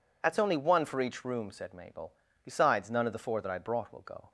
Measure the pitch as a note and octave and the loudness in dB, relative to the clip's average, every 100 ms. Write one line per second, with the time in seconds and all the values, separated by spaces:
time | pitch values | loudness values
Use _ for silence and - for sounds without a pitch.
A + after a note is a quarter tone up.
0 | _ _ E3 F#3+ G#3 D#3 D3 F3 D3 C3+ | _ _ 0 2 2 2 4 4 4 0
1 | B2+ - B2+ B2 G#2 - F2+ F2+ E2+ - | -2 -4 -4 -4 -6 -10 -12 -12 -16 -12
2 | E2 _ _ _ - - D#3 G#2+ G2 A#2+ | -14 _ _ _ -12 4 6 4 2 0
3 | A#2 A2 - A2 F#2+ F2+ F2+ A#2 G#2 - | 0 -2 -4 -2 -2 -6 -4 -4 -4 -16
4 | - - - | -16 -16 -16